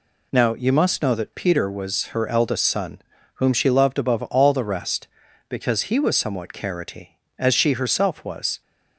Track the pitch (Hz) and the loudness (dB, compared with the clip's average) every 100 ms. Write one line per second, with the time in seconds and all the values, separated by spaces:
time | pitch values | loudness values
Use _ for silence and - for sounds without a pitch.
0 | _ _ _ 131 120 113 127 135 180 - | _ _ _ 2 2 2 2 2 2 0
1 | 139 110 107 - 175 156 98 101 95 - | 0 0 -2 -2 0 2 0 -4 -6 -6
2 | - 113 110 117 117 110 - 107 90 85 | -4 -4 0 0 0 0 -2 -2 -6 -10
3 | _ _ _ - 131 123 131 127 135 131 | _ _ _ -2 0 2 2 4 2 2
4 | 123 113 123 131 143 135 104 92 87 - | 0 -2 0 4 4 4 -2 -4 -4 -8
5 | - _ _ _ _ 120 - 110 - 254 | -10 _ _ _ _ -4 -2 -2 0 0
6 | 294 - 113 95 85 - 101 87 85 92 | 0 0 -2 -6 -8 -8 -6 -6 -8 -14
7 | 92 _ _ - 131 - 151 120 127 - | -18 _ _ 0 2 2 0 0 -2 0
8 | 196 - 101 85 - - _ _ _ | 0 -2 -10 -8 -8 -8 _ _ _